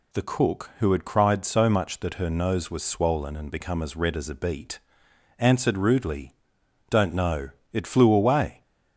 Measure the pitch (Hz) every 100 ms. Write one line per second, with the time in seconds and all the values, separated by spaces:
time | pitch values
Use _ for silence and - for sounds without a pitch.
0 | _ - - - 80 - - - 104 92
1 | - 107 104 101 - 113 113 98 - -
2 | 90 - 85 82 90 92 80 82 - -
3 | 85 80 71 76 73 80 - 85 78 78
4 | 85 78 76 71 87 73 60 - _ _
5 | _ _ _ _ 120 127 123 95 101 131
6 | 92 71 67 _ _ _ _ _ _ 113
7 | 95 87 90 76 69 _ _ 113 - 123
8 | 120 104 110 147 80 - _ _ _